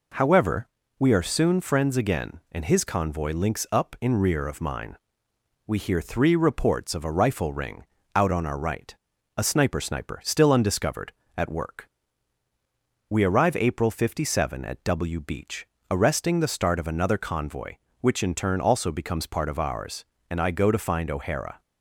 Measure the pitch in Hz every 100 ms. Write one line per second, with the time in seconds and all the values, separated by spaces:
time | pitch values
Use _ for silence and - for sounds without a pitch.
0 | _ - 139 185 98 - - _ _ _
1 | 135 101 - - 165 185 - 139 139 127
2 | 101 80 55 - _ 82 78 196 - 92
3 | 80 76 76 80 101 107 - 117 - -
4 | 123 113 95 78 71 73 78 62 57 -
5 | _ _ _ _ _ _ - 107 - 87
6 | - 113 151 170 160 - 120 65 - 85
7 | 78 80 123 - 80 71 64 - - _
8 | _ 98 101 87 80 71 80 65 - -
9 | _ _ _ - 104 156 139 71 - 65
10 | - - - - 151 127 104 - 76 57
11 | 50 _ _ - 87 80 - - - _
12 | _ _ _ _ _ _ _ _ _ _
13 | _ 107 95 104 170 - 120 - 113 -
14 | 117 - 151 - 71 65 58 65 - 85
15 | 85 82 73 76 - - - _ _ 92
16 | 117 156 170 170 156 - 90 87 80 80
17 | 92 104 - 82 76 69 50 - _ _
18 | 123 - 95 82 98 92 85 123 90 80
19 | - 82 - 85 76 80 73 57 52 -
20 | _ _ _ 85 90 87 101 107 - 85
21 | 80 71 - 71 50 - _ _